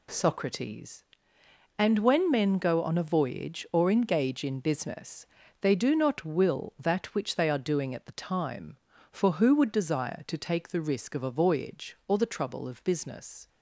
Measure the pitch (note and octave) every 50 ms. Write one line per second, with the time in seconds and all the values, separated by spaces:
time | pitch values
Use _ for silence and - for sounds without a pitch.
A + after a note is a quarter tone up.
0 | _ - - - - E3 - - - B2+ - - B2 A#2 G#2+ A#2 A#2 - - -
1 | _ _ - _ _ _ _ _ _ _ _ _ _ _ _ - G#3 A3 A3+ G#3+
2 | G#3 B3 C4+ D#4+ F#4+ F4+ C#4 A3+ G3+ G3 F#3+ F#3 - F3 E3 E3 - - E3 F3
3 | E3 D3+ E3+ D#3+ C#3+ B2 - - - D3+ E3 - - - - E3 F3 F3+ G#3 A#3+
4 | A#3+ - F#3 D#3 C3+ C3 B2+ - - C#3 C3+ C3 - D#3 D3+ - - D#3+ - -
5 | - - - - - _ _ _ - - _ _ - G3 G3+ F3+ A3 C4 D#4 D#4
6 | D#4 D4 C4 - - D#3+ D3+ F3 F#3+ F3+ C#3 - - - _ - - E3+ F3 F#3+
7 | - - - G#3+ - - - - E3 D#3 D3 C#3 B2 - D3+ C#3+ C#3 C3 B2+ B2
8 | _ - - - - - F#3+ F#3 E3 B2+ B2 - D#2+ D2+ D#3 _ _ _ _ -
9 | - _ - - - F#3+ D3+ D#3 A3 B3 C#4+ D4 C#4+ A3 - A3 F3+ D#3 D#3+ C3
10 | B2 B2 - - - - - D3+ - - E3+ E3+ E3 - - E3+ D#3 D#3 C#3 A#2
11 | - - - C#3 B2+ C3 A#2+ C#3 E3+ F#3 E3 C3 B2 - - - - - - _
12 | _ - G3 G3+ A#3 A3+ - - C#3+ B2+ - C3 B2+ B2+ B2 - _ F#3 F3+ D#3
13 | - C3+ B2 - - - - - - _ _ _